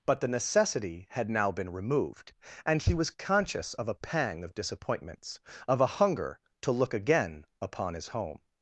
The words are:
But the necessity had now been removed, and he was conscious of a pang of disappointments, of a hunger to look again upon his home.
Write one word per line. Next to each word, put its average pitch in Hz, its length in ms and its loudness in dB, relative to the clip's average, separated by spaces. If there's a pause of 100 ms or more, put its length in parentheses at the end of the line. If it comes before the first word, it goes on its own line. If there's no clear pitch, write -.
But 135 140 4
the 135 80 2
necessity 117 800 0
had 117 180 -2
now 107 240 2
been 92 180 -4
removed, 95 600 -4 (320)
and 156 160 2
he - 140 4
was 165 160 0
conscious - 640 -2
of 113 160 -6
a 107 80 -4
pang 104 480 -2
of 85 100 -12
disappointments, - 840 -6 (280)
of 127 120 4
a 131 80 8
hunger 120 520 2 (220)
to - 80 0
look 123 240 2
again 104 520 2 (140)
upon 92 360 -4
his 82 120 -8
home. 92 320 -6 (220)